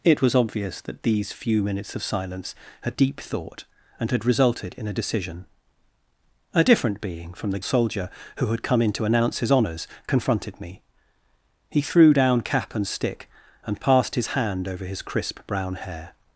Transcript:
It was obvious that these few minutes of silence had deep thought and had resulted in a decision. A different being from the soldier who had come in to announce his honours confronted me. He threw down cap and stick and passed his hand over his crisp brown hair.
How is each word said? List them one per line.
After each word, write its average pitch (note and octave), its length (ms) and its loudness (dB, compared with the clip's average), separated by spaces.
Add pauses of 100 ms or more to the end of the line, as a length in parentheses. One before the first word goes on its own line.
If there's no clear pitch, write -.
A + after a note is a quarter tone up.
It D#3+ 180 6
was B2+ 120 4
obvious A2 480 0
that - 220 -12
these G#2+ 280 0
few A2 300 0
minutes G2 340 -4
of A2+ 60 -4
silence F#2 540 -6 (260)
had A#2+ 120 -6
deep C#3 280 0
thought - 460 -8 (340)
and A#2 100 -2
had A2 140 0
resulted A#2+ 540 2
in G#2+ 100 -6
a G2+ 60 -4
decision. F2+ 520 -4 (1080)
A E3 100 4
different B2+ 380 4
being E2+ 320 -8
from G2+ 180 -4
the G2 100 -2
soldier A2 480 0 (280)
who A#2+ 100 0
had A2 160 -2
come A#2+ 180 2
in G#2+ 120 2
to A2+ 100 -4
announce A#2 340 0
his A#2+ 140 0
honours F#2+ 340 2 (220)
confronted A#2+ 520 0
me. F#2 220 -12 (880)
He D3 120 0
threw D#3 320 8
down B2+ 280 4
cap - 320 -4
and G#2 120 -2
stick - 420 -6 (360)
and G#2 160 -4
passed C3 360 4
his A#2 120 -2
hand G2 400 -2
over F#2 180 -6
his F#2 160 -6
crisp - 440 -4
brown F#2+ 300 -4
hair. E2 380 -10 (220)